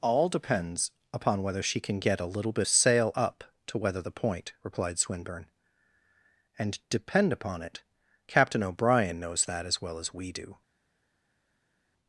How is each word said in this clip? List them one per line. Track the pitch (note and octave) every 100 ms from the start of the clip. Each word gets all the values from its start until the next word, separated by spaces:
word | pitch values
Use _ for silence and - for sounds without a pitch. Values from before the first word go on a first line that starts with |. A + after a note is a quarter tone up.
"All | A#2+ B2 F3
depends | E3 - G#2 E2+ F2 - _ _
upon | A#2+ - G2+
whether | G2 F#2+
she | - -
can | - G2+
get | G#2+ F#2+
a |
little | F2+ G2+ A2
bit | A2 G2
sail | - B2+ A#2+ A2
up | - A#2 - - _ -
to | A2+
weather | G2+ F#2
the | F2
point," | - A#2 F2 - -
replied | - - F2+ F2
Swinburne; | - F2+ F2 F2 F2 _ _ _ _ _ _ _ _ _ _ -
"and | G#2 - _
depend | A2 - - G3+
upon | - G2+ F2
it, | E2+ - _ _ _ _ -
Captain | D3+ C3 A#2+
O'Brien | F#2+ E2+ A#2 B2 F#2+ E2+
knows | E2+ E2+
that | - F2 F2
as | -
well | F2+ E2
as | E2+
we | F2+ F#2
do." | F2 - - _ _ _ _ _ _ _ _ _ _ _ _ _ _